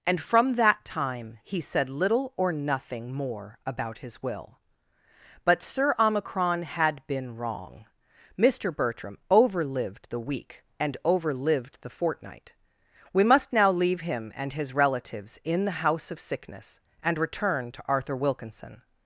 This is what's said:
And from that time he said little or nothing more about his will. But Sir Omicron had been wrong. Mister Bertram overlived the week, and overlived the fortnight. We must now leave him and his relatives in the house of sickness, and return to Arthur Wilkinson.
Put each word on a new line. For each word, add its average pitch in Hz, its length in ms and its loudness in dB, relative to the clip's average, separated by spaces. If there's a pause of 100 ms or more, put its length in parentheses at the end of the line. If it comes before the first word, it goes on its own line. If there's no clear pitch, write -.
And 180 140 2
from 240 360 4
that 220 280 4
time 120 600 -6
he 185 180 -4
said 139 280 0
little 202 460 0
or 185 160 0
nothing 135 640 -4
more 113 520 -6
about 117 340 -6
his - 240 -10
will. 113 360 -8 (880)
But 175 160 4
Sir 277 380 0
Omicron 196 640 0
had 156 440 0
been 131 280 -6
wrong. 104 500 -8 (520)
Mister 208 340 4
Bertram 117 460 -4 (120)
overlived 151 800 2
the 120 100 -4
week, 120 440 -8 (160)
and 147 260 0
overlived 151 760 0
the 156 60 -10
fortnight. - 680 -6 (580)
We 190 100 6
must 247 300 6
now 208 160 6
leave 180 320 2
him 120 340 -4
and 135 180 -6
his 139 200 -6
relatives 127 680 0
in 175 220 0
the 165 160 -4
house 160 280 0
of 131 100 -8
sickness, - 600 -8 (240)
and 165 140 0
return 156 560 -2
to - 140 -16
Arthur 135 280 -2
Wilkinson. 123 680 -4 (240)